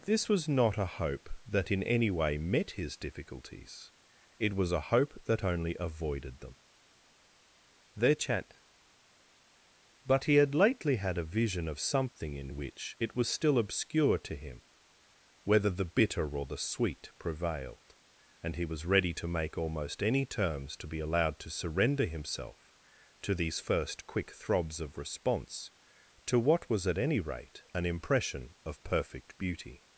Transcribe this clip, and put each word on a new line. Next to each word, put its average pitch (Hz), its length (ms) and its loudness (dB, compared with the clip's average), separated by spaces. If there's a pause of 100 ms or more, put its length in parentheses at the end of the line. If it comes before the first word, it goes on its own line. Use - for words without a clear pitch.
This 220 260 2
was 190 180 2
not 127 300 4
a 101 80 2
hope 76 440 -4 (160)
that 101 260 0
in 98 120 2
any 117 260 2
way 80 280 2
met 92 340 0
his 87 240 -6
difficulties - 960 -12 (460)
it 107 160 0
was 95 180 2
a 85 80 2
hope - 460 2
that 113 180 0
only 85 340 0
avoided 76 640 -4
them; 65 160 -14 (1400)
their 123 200 4
chat - 400 -4 (1500)
but 135 180 2
he 147 120 4
had 143 200 6
lately 170 400 4
had 92 220 0
a 87 60 0
vision 90 440 0
of 76 120 -4
something 123 540 -2
in 67 220 -6
which - 440 -8
it 110 160 -2
was 123 120 2
still 143 320 2
obscure 113 580 2
to - 180 -8
him 67 260 -12 (840)
whether 104 260 6
the 92 160 0
bitter 82 520 2
or 71 80 -2
the 71 120 -6
sweet - 640 -2
prevailed, 78 760 -6 (460)
and 80 140 -4
he 87 80 -2
was 80 220 -4
ready 92 280 4
to 85 140 -6
make 82 300 -2
almost 78 440 -4
any 127 240 2
terms 78 520 -2
to - 100 -10
be 78 120 -6
allowed 80 400 0
to - 100 -12
surrender 107 560 0
himself 76 680 -10 (480)
to 98 140 0
these 85 240 -2
first - 480 -2
quick - 240 -4
throbs 85 480 -2
of 73 180 -8
response - 760 -4 (540)
to 123 140 4
what 143 300 2
was 95 180 2
at 85 100 2
any 135 220 2
rate 71 440 -8 (100)
an 87 120 0
impression 85 760 -2
of 76 200 -10
perfect - 540 -4
beauty. - 460 -6 (140)